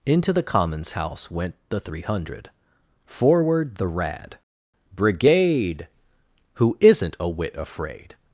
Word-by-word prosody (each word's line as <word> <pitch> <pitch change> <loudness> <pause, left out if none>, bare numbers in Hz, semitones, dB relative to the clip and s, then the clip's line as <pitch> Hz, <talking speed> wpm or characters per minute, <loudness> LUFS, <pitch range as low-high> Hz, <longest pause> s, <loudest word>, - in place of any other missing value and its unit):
Into 170 +7 +2
the 180 -2 +1
Common's 80 - -2
House - - -5
went 85 0 -6
the - - -3
three 80 +2 -9
hundred. 95 -4 -7 0.6
Forward 160 - +2
the" 95 - -3
Rad." 85 -1 -6 0.6
Brigade! 110 - +3 0.7
Who 115 -2 +1
isn't 215 +2 +6
a 85 - -3
whit 85 -1 -6
afraid - - -10
105 Hz, 120 wpm, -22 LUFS, -, 0.7 s, isn't